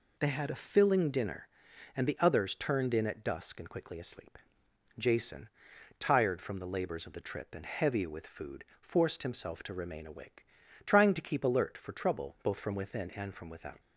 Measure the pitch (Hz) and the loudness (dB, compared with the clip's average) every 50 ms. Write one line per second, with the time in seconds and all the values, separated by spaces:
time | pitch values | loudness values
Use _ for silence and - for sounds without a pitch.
0 | _ _ _ _ 147 143 135 139 147 139 139 - - - - 208 202 202 190 190 | _ _ _ _ 0 0 0 -2 -4 -4 -6 -8 -10 4 6 6 6 8 6 4
1 | 170 147 139 139 113 92 71 - - _ _ _ _ - - - - - _ - | 2 2 2 0 0 0 -4 -8 -12 _ _ _ _ -20 -20 -20 -20 -10 _ -2
2 | 131 127 147 - 170 180 151 117 95 95 - _ - - 143 135 131 120 117 110 | 0 0 2 4 4 6 6 4 2 2 -4 _ -2 0 0 0 2 2 2 2
3 | 110 107 - 113 113 120 87 80 - - - - - 101 - 95 - - 90 82 | 2 0 -2 -2 -4 -4 -4 -4 -6 -10 -10 -10 -12 -10 -10 -12 -10 -10 -10 -10
4 | 85 - - - - - _ - _ _ _ _ _ _ _ _ _ _ _ - | -10 -10 -12 -14 -18 -20 _ -20 _ _ _ _ _ _ _ _ _ _ _ 0
5 | 107 123 117 117 - - - 69 - - _ _ - - - - - - - _ | 2 2 2 4 2 -4 -8 -10 -16 -18 _ _ -20 -20 -20 -20 -20 -20 -14 _
6 | - - 143 131 113 98 90 - - - 98 95 92 90 95 95 92 85 82 82 | 2 4 6 6 6 4 0 -4 -6 -6 -6 -6 -4 -4 -2 -2 -2 -2 -6 -8
7 | - - 76 87 - - - 76 71 _ - 85 78 - - - 156 147 123 107 | -8 -10 -12 -12 -12 -8 -10 -10 -10 _ -12 -12 -10 -8 -2 0 0 2 2 0
8 | 92 80 76 80 - - - - 78 71 69 - - _ - _ _ - - 175 | -2 -2 -6 -8 -10 -12 -10 -10 -8 -8 -8 -12 -16 _ -20 _ _ 2 4 4
9 | 165 156 - - - 131 123 - - 87 82 - - - 95 90 87 87 80 78 | 4 4 2 -2 -4 -4 -4 -4 -6 -6 -8 -6 -8 -6 -6 -4 -4 -6 -6 -10
10 | 78 78 76 - 65 - _ - _ _ _ _ _ - - - - - - 202 | -10 -12 -12 -14 -14 -16 _ -20 _ _ _ _ _ -20 -20 -16 0 6 8 8
11 | 208 208 180 160 - - 151 139 - 127 123 131 101 - - - - - 101 - | 8 8 4 0 -2 -4 -4 0 2 2 2 2 0 0 -6 -12 -12 -12 -10 -2
12 | - 190 143 - 69 69 - _ _ 104 98 - - 107 101 98 98 - - 117 | 0 0 0 0 -6 -8 -10 _ _ -2 -2 0 -4 -4 -2 -2 -4 -4 -6 -6
13 | 90 90 - 101 101 98 92 - 90 82 80 82 - 73 69 - _ _ _ | -6 -6 -6 -8 -8 -8 -8 -12 -12 -12 -12 -12 -12 -14 -14 -14 _ _ _